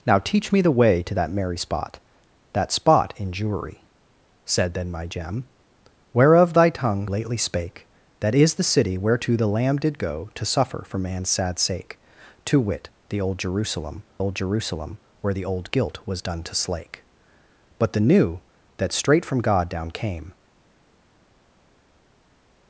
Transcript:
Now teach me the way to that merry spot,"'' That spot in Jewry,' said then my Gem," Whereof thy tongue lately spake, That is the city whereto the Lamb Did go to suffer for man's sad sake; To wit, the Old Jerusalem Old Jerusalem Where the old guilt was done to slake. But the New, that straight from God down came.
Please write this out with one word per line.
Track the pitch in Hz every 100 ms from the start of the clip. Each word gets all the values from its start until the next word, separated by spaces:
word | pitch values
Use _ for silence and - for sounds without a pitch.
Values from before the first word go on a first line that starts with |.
Now | - 98
teach | - 208 -
me | 196
the | 180
way | 120 117 87
to | -
that | 95 80
merry | 98 92 87
spot,"'' | - 80 - - _ _ _ _ _
That | 104 90
spot | - - 147 98 -
in | 95
Jewry,' | 92 107 95 - - _ _ _ _ _ _
said | - - 90
then | 90 90
my | 82
Gem," | 85 90 85 110 127 _ _ _ _ _ _
Whereof | 120 143 165 175
thy | 165 170
tongue | - 120 98
lately | 101 101 110 120
spake, | - - 87 - _ _ _ _
That | 107
is | 131 160
the | - 185
city | - 92 92
whereto | 104 120 - 113
the | 110
Lamb | 107 127 139
Did | 156 147
go | 87 76 98
to | - 107
suffer | - 127 - -
for | 95
man's | 92 92 92
sad | - 92 90
sake; | - 90 - - _ _ - _ -
To | 147
wit, | 104 92 - _ _
the | 101
Old | 95 92
Jerusalem | 92 95 107 - 76 78 - -
Old | 98
Jerusalem | 95 92 110 - 80 76 - _ _
Where | 101
the | 95
old | 92 92 90
guilt | 135 98 - -
was | 92
done | - 85
to | 82
slake. | - - 85 - - _ _ _ _ _ _ _ _
But | 113
the | 214
New, | 170 190 107 82 _ _ _ -
that | 95
straight | - - 156
from | - 131
God | 113 98 87
down | 85 80
came. | - 110 82 82 - _ _ _ _ _ _ _ _ _ _ _ _ _ _ _ _ _ _ _ _ _ _